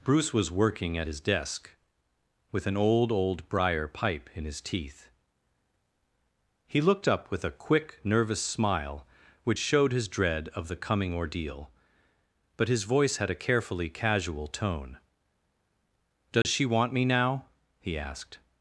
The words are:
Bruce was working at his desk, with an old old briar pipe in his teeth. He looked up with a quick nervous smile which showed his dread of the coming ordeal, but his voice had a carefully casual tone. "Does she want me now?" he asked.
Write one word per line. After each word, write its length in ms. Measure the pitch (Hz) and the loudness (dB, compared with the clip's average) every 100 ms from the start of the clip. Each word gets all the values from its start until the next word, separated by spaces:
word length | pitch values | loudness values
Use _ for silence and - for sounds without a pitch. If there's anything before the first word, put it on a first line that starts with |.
Bruce 300 | - 151 151 | 4 2 4
was 160 | 117 85 | 0 0
working 480 | 87 107 - 90 82 | 2 2 2 -4 -2
at 100 | |
his 140 | 80 73 | -4 -4
desk, 520 | - 95 71 - - _ _ _ _ _ _ _ _ | 0 0 -2 -10 -14 _ _ _ _ _ _ _ _
with 140 | 101 101 | -4 -2
an 100 | 98 | 2
old 340 | 107 117 120 | 4 4 4
old 380 | 101 95 90 - | 2 0 -2 -4
briar 400 | 101 92 80 78 | 0 2 0 -4
pipe 400 | - 110 78 - | -2 -2 -2 -8
in 120 | - | -10
his 160 | 78 73 | -8 -8
teeth. 480 | - 98 69 - - _ _ _ _ _ _ _ _ _ _ _ _ _ _ _ _ | -6 -6 -6 -16 -20 _ _ _ _ _ _ _ _ _ _ _ _ _ _ _ _
He 140 | 147 | 2
looked 280 | 160 196 - | 2 2 2
up 200 | 95 - | 0 -2
with 120 | 95 | -6
a 160 | 82 - | -6 -8
quick 400 | - 151 151 - | 2 2 2 -8
nervous 360 | 101 110 110 104 | 2 2 2 -2
smile 640 | - - 104 87 71 73 - _ - _ | -4 0 0 0 -2 -10 -16 _ -20 _
which 160 | - 104 | -2 -2
showed 360 | - 147 143 | 2 4 4
his 160 | 123 107 | 0 -2
dread 400 | - 90 80 80 | 0 0 0 -4
of 120 | - 82 | -8 -8
the 100 | 90 | -10
coming 380 | - 104 92 | -2 0 0
ordeal, 560 | 85 82 87 76 67 73 _ _ _ _ _ _ _ _ - | -2 -4 -4 -6 -8 -16 _ _ _ _ _ _ _ _ -4
but 120 | 113 | 0
his 140 | 123 | 0
voice 340 | 101 135 139 - | 0 2 2 0
had 140 | 98 | -4
a 140 | 90 | -4
carefully 440 | - 120 - 87 85 | 0 0 0 -4 -4
casual 580 | - 113 104 87 73 76 | -2 0 0 -2 -8 -8
tone. 520 | - 104 78 65 64 _ _ _ _ _ _ _ _ _ _ _ _ _ | -4 -4 -4 -8 -16 _ _ _ _ _ _ _ _ _ _ _ _ _
"Does 180 | 117 113 | 2 2
she 180 | - 135 | 0 2
want 260 | 113 120 | 2 2
me 100 | 127 | 2
now?" 440 | 127 127 123 135 - _ _ _ | 2 4 2 0 -8 _ _ _
he 160 | 95 78 | -6 -6
asked. 400 | 73 71 - - _ _ | -6 -10 -14 -20 _ _